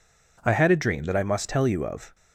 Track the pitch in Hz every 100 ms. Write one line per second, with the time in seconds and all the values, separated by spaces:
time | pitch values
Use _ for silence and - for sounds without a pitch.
0 | _ _ _ _ 123 110 165 175 127 76
1 | 80 95 101 101 - 139 135 90 62 50
2 | - _ _